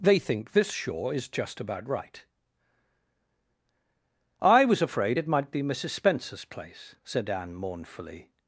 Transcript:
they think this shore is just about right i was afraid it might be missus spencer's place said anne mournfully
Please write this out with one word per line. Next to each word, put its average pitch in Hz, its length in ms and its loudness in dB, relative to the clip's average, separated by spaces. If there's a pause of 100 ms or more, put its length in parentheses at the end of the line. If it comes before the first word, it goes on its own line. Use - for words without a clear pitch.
they 196 160 6
think 113 360 -4
this 202 180 2
shore 92 420 -6
is 131 160 -6
just - 300 -6
about 101 280 -8
right - 380 -8 (2250)
i 240 240 8
was 233 160 4
afraid 123 380 2
it 156 100 -2
might 143 240 0
be 143 100 -2
missus 139 320 -4
spencer's - 520 0
place - 580 -16
said 107 260 -4
anne 90 280 -6
mournfully 85 760 -10 (160)